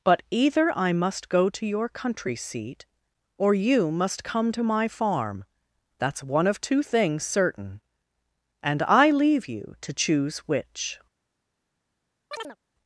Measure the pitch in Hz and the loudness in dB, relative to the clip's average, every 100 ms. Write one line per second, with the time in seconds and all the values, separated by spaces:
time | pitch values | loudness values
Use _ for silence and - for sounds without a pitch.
0 | - 175 _ 226 277 311 330 - 185 175 | 4 2 _ 0 2 4 2 2 0 2
1 | 180 - - 180 190 - 220 208 233 - | 0 -4 0 2 2 -2 -6 -4 -6 -6
2 | 247 220 - 117 - 120 110 143 - _ | -6 -6 -6 -8 -8 -8 -10 -12 -20 _
3 | _ _ _ _ 202 202 214 269 165 160 | _ _ _ _ 2 2 4 2 2 0
4 | 190 - - 226 226 226 226 214 220 - | -2 -4 -4 -2 -2 0 0 0 -2 -2
5 | 214 165 110 98 95 _ _ _ _ _ | -2 -2 -4 -8 -14 _ _ _ _ _
6 | 131 - 135 143 185 208 - 277 285 233 | -4 -4 -2 2 2 0 0 0 2 2
7 | 185 151 - 208 180 - 101 98 _ _ | 2 0 -2 0 0 -2 -12 -14 _ _
8 | _ _ _ _ _ _ 147 147 - 220 | _ _ _ _ _ _ -4 -2 4 6
9 | 294 285 294 285 - 107 - - - 147 | 6 4 4 2 -2 -10 -10 -14 -10 -4
10 | - 151 143 - - 139 - - - - | 0 2 0 -6 -4 -4 -4 -10 -10 -12
11 | _ _ _ _ _ _ _ _ _ _ | _ _ _ _ _ _ _ _ _ _
12 | _ _ _ 571 427 226 _ _ | _ _ _ -14 -14 -16 _ _